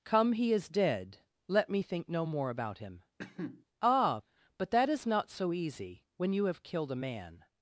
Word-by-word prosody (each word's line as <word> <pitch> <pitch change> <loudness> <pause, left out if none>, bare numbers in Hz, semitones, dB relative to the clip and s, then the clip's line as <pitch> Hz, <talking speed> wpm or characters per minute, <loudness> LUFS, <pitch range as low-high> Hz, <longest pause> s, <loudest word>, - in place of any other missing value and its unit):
"Come, 225 +1 +5
he 235 0 +2
is 210 -7 +2
dead; 105 - 0 0.3
let 205 +3 +3
me 200 0 +1
think 175 -3 -6
no 165 -1 -1
more 145 -4 -2
about 115 -4 -5
him. 95 -5 -14 0.8
Ah! 245 - +5 0.4
but 190 +3 -4
that 250 +5 +6
is 295 -5 -1
not 215 -2 +1
so 185 -3 -2
easy, 135 - -6
when 185 +2 0
you 200 +1 +2
have 180 -3 -3
killed 155 -5 -4
a 130 - -3
man." 105 -11 -8
175 Hz, 190 wpm, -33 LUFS, -, 0.8 s, that